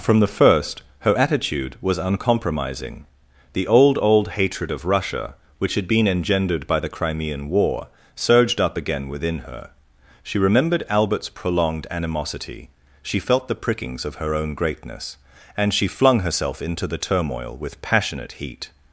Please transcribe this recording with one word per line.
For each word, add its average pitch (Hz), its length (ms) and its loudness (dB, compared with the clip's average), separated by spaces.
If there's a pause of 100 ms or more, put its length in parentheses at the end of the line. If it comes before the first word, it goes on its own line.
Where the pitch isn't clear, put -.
From 110 180 4
the 104 80 6
first, 92 540 4 (200)
her - 140 4
attitude 120 640 -2
was 90 200 0
uncompromising. 76 1040 -2 (480)
The 95 140 -2
old 131 340 6
old 107 280 4
hatred 92 420 -2
of 73 140 -6
Russia, 90 500 -2 (240)
which - 160 -2
had 95 120 -2
been 110 200 2
engendered 90 580 0
by 80 140 0
the 80 100 -4
Crimean 78 600 -4
War, 82 380 0 (280)
surged 120 440 4
up 87 200 0
again 71 320 -4
within 76 300 -4
her; 62 320 -14 (500)
she - 160 -6
remembered 127 500 4
Albert's 104 400 0
prolonged 82 640 -2
animosity; 78 800 -6 (320)
she - 160 -4
felt 127 300 0
the 117 100 -2
prickings - 460 -4
of 76 180 -8
her 78 140 0
own 78 180 -2
greatness; 71 640 -6 (400)
and 104 180 2
she 95 140 0
flung 131 320 4
herself 78 420 -2
into 85 240 -4
the 80 120 -4
turmoil 62 580 -2
with 73 240 -10
passionate - 580 -4
heat. 64 320 -12 (220)